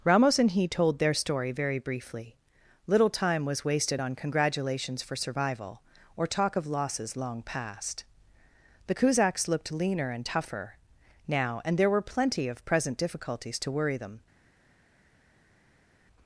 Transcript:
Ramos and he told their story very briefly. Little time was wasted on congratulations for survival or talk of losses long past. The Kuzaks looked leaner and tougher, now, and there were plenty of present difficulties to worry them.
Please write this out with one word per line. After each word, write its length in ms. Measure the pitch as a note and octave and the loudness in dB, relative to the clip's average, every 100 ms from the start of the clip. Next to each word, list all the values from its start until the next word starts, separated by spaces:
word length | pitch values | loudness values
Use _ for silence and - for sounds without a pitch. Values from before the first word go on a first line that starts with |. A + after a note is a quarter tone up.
Ramos 360 | F3 F#3+ C4+ C#4 | 6 6 8 6
and 100 | A#3 | 4
he 180 | F3+ F3+ | 4 0
told 300 | - E3 D3 | 4 2 4
their 160 | D3+ | 2
story 380 | D3 - C#3 B2+ | 2 0 -2 -2
very 260 | B2+ C#3+ C3+ | -2 -2 -2
briefly. 580 | C3+ B2+ - A#2 A#2 _ _ _ _ _ - | -4 -6 -6 -12 -12 _ _ _ _ _ 2
Little 240 | G#3 A3 | 6 6
time 340 | - F#3 E3 | 4 0 2
was 180 | C#3+ C#3+ | 0 -2
wasted 380 | D3 D3 - C#3 | 0 0 0 -2
on 160 | C3 B2+ | -4 -4
congratulations 880 | D3 D3+ D3 D3 C3+ C3 - B2+ | -2 2 0 0 -4 -4 -4 -8
for 160 | - C3 | -6 -6
survival 640 | - B2+ C#3 A#2 G2 G#2+ _ - - - | -4 -2 -2 -4 -10 -14 _ -20 -20 -6
or 100 | E3 | -4
talk 300 | - G3 F#3+ | 0 0 0
of 120 | D3+ | -2
losses 500 | D3 C#3 - A2 C3 | -4 -2 -4 -6 -6
long 240 | C3 A#2 | -6 -6
past. 640 | - C3+ A2+ G2+ - - - _ - - - _ _ _ - | -8 -8 -8 -8 -10 -10 -16 _ -20 -20 -20 _ _ _ -6
The 80 | F#3 | 2
Kuzaks 540 | B3+ A#3+ F#3+ - - | 4 6 4 2 -2
looked 240 | D#3+ - | -2 -2
leaner 360 | D#3 F3+ F#3 C3 | -2 0 0 -2
and 160 | A#2+ | -4
tougher, 500 | A#2+ E3 - A2 F2+ - _ - _ _ - | -2 -4 -4 -10 -10 -16 _ -20 _ _ -2
now, 340 | C#3+ B2+ A#2 | -2 0 -2
and 140 | - E3+ | 0 2
there 120 | G3 | 4
were 120 | G3+ | 2
plenty 440 | G3 - C4 G3+ C3 | 0 -2 0 0 -4
of 180 | A#2+ | -4
present 340 | - E3 D#3 B2 | 0 0 0 -2
difficulties 600 | E3+ D#3+ - A#2+ A#2+ - | -4 -4 -8 -6 -6 -6
to 100 | - | -4
worry 260 | C#3 D3+ C3 | -2 -2 -4
them. 240 | G2+ A2 _ _ _ _ _ _ _ _ _ _ _ _ _ _ _ _ _ _ _ _ | -8 -14 _ _ _ _ _ _ _ _ _ _ _ _ _ _ _ _ _ _ _ _